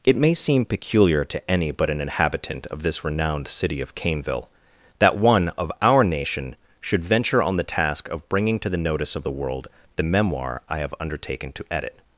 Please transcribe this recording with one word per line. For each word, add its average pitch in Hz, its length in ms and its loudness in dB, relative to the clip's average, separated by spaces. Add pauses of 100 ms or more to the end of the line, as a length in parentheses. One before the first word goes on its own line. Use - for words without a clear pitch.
It 131 120 6
may 147 180 4
seem 131 320 2
peculiar 90 600 4
to - 260 -6
any 85 200 2
but 76 200 0
an 73 100 -4
inhabitant 73 680 -2
of - 140 -10
this 80 220 -2
renowned 78 440 -2
city 73 340 -4
of - 120 -8
Caneville, 73 560 -4 (480)
that 95 200 4
one 101 400 4
of 85 140 -4 (100)
our 127 220 6
nation 71 520 -2 (240)
should 87 240 -2
venture 110 400 2
on 92 140 0
the 85 60 0
task - 460 -2
of 78 180 -10
bringing 107 320 0
to - 100 -4
the 90 80 -2
notice 78 380 -2
of 76 100 -6
the 71 80 -4
world 67 360 -6 (300)
the 82 80 0
memoir 78 640 0
I 78 100 -4
have 73 220 -4
undertaken 76 520 -6
to - 160 -12
edit. - 300 -6 (180)